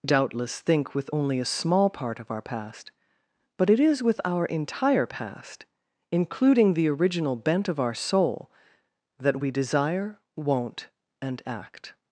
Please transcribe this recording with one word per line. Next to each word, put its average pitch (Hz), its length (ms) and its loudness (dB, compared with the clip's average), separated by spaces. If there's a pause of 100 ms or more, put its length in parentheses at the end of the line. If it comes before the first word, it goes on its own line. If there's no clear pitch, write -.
Doubtless 131 540 0
think 156 360 0
with 139 160 -4
only 139 280 0
a 127 60 -2
small 190 440 0
part 120 300 -6
of 117 120 -14
our 110 100 -4
past, 107 500 -10 (680)
but 185 120 4
it 226 120 6
is 294 220 2
with 233 200 0
our 175 220 0
entire 165 600 0
past, - 600 -12 (460)
including 208 600 4
the 160 160 2
original 156 460 0
bent 160 320 0
of 151 120 -2
our 120 160 -2
soul, - 540 0 (720)
that 131 220 0
we 135 100 -2
desire, 151 680 -2 (160)
won't 139 540 -4 (320)
and 131 240 -6
act. - 480 -12 (180)